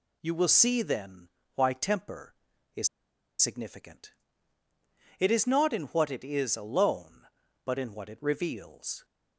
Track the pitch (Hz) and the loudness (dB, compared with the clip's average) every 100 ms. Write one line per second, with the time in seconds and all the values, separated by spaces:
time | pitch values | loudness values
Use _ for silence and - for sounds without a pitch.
0 | _ _ 160 165 175 - 240 247 170 117 | _ _ -4 2 4 6 6 4 0 -2
1 | 98 92 87 _ _ - 131 131 - 202 | -2 -16 -20 _ _ 2 2 2 -2 -2
2 | - 82 - _ _ _ _ - 110 _ | -2 -12 -14 _ _ _ _ -4 -4 _
3 | _ _ _ - - 107 110 98 - 80 | _ _ _ -2 -2 -2 -10 -10 -18 -20
4 | - _ _ _ _ _ _ _ _ _ | -20 _ _ _ _ _ _ _ _ _
5 | _ - 190 226 247 269 311 208 143 165 | _ -2 2 2 2 2 2 0 -2 0
6 | 147 127 135 143 127 113 107 139 196 95 | 0 -2 -4 -2 -2 -4 -2 2 2 2
7 | - - - _ _ _ - 127 123 104 | -10 -20 -20 _ _ _ -4 -2 -4 -8
8 | 98 110 147 143 175 110 87 - - - | -12 -4 -2 0 -2 -4 -10 -12 -12 -12
9 | _ _ _ | _ _ _